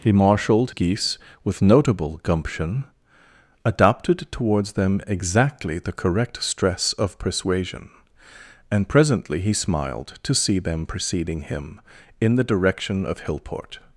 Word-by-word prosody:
He 110 - +5
marshalled 105 +4 +4
geese 90 0 -1 0.3
with - - -3
notable 100 - +4
gumption, 85 - -3 0.8
adopted 175 -1 +3
towards 105 -3 0
them 100 -1 +1
exactly 100 - 0
the 90 - -7
correct 110 +7 -2
stress - - +1
of - - -3
persuasion, 95 -1 -3 0.8
and 105 -2 0
presently 130 - +3
he 105 +2 0
smiled 75 -11 -3
to 140 - -1
see 110 -7 +3
them 80 -2 -4
preceding 80 -2 -4
him 70 0 -10 0.4
in 115 +1 +4
the 130 - +3
direction 95 -2 0
of - - -6
Hillport. - - -9
100 Hz, 125 wpm, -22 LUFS, 85-115 Hz, 0.8 s, He